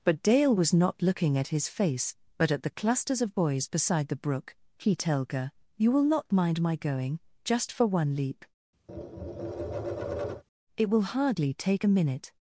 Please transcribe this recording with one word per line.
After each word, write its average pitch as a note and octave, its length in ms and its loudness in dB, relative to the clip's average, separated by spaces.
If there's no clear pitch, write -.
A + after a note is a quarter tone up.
But E3 200 2
Dale C4 320 4
was F3 180 2
not F3 280 2
looking F3 360 2
at C#3 160 -2
his D3+ 160 -2
face, D3 460 -2
but D#3+ 140 2
at C#3+ 120 -2
the D3+ 100 -4
clusters A#3+ 480 -2
of A3 160 -4
boys C#3+ 320 0
beside D#3+ 400 -2
the C#3 140 -6
brook. C3+ 340 -4
He G3 180 0
telga C3+ 560 -2
"You A3 160 2
will C#4+ 140 2
not D4+ 260 0
mind E3+ 300 2
my E3 160 0
going, C3+ 420 -4
just - 300 -2
for A#3+ 120 2
one E3 300 0
leap. C#3 300 -4
It A3 100 2
will G#3+ 140 4
hardly G3 500 0
take F#3+ 320 0
a G#3+ 60 2
minute. E3 460 2